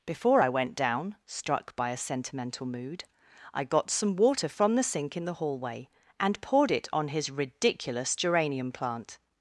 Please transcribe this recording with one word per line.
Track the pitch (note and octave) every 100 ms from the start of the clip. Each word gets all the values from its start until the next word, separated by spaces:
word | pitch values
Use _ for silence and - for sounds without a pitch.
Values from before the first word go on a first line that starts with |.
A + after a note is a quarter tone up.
Before | - D#3+ A#3+ C4
I | B2+
went | C3 B2+
down, | - B2+ A#2+ F#3 G#3
struck | _ - - C#3 -
by | - B2
a | B2
sentimental | - B2+ B2+ C3+ B2 -
mood, | B2+ B2 B2+ F3 - _ _ - -
I | -
got | C#3+ D#3 -
some | - G#3
water | F#3 A#3 C#4 D#3
from | - G#3
the | A#3+
sink | B3 E3 C#3+ F3
in |
the | E3+
hallway | C3+ D#3 C3+ B2 A#2 C3 _ _ _
and | G3 G3+
poured | - C4+ D4
it | D#3+ -
on | D#3 D3+
his | D#3 C#3+
ridiculous | C#3 C#3 _ A#3 - - A#2+ B2+
geranium | - F3+ E3+ D#3 C3+ B2+
plant. | - B2+ A#2 G#2+ - _ _